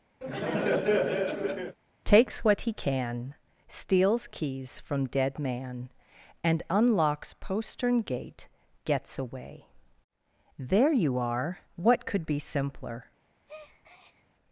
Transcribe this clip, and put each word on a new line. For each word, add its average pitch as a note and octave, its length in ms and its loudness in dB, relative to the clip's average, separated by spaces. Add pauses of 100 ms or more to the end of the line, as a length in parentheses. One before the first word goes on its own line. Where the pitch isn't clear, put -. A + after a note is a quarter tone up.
(2000)
Takes - 400 6
what G#3 180 2
he A3+ 120 -4
can B2+ 600 -4 (320)
steals G3 600 2
keys C3+ 520 -6
from C#3 280 -2
dead C3+ 320 -2
man B2+ 500 -6 (560)
and E3 240 2
unlocks F#3+ 640 2
postern A#3 720 -2
gate - 440 -6 (380)
gets - 340 0
away. C3+ 500 -10 (920)
There G3 340 4
you D#3 260 2
are! B2 420 -2 (160)
What A3 280 2
could E3+ 220 -2
be D3 120 0
simpler?" C#3 680 -2 (1500)